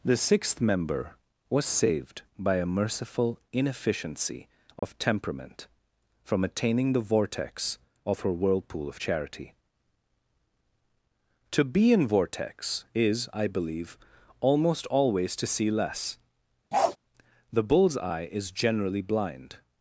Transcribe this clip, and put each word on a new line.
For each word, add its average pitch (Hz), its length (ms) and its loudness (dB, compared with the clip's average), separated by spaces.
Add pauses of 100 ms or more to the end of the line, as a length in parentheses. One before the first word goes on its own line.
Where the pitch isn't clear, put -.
The 127 140 4
sixth - 420 2
member 82 560 0 (320)
was 139 160 2
saved - 600 0 (160)
by 95 160 2
a 90 100 2
merciful 110 760 -2 (140)
inefficiency 117 920 -2 (280)
of - 220 -8
temperament 80 720 -4 (560)
from 95 200 0
attaining 123 500 0
the 127 60 2
vortex 104 760 -2 (300)
of 101 140 -2
her 101 100 0
whirlpool 90 580 0
of - 120 -12
charity. 73 560 -6 (2000)
To 147 120 4
be 202 300 4
in 180 120 4
vortex - 800 -2 (100)
is, 113 380 0
I 107 140 -2
believe, 85 500 -4 (440)
almost 151 460 2
always 110 500 2
to - 100 -4
see 107 240 0
less. - 480 -4 (1300)
The 113 120 2
bull's 147 340 4
eye 87 340 -4
is 98 200 -4
generally 101 500 0
blind. 92 560 -4 (240)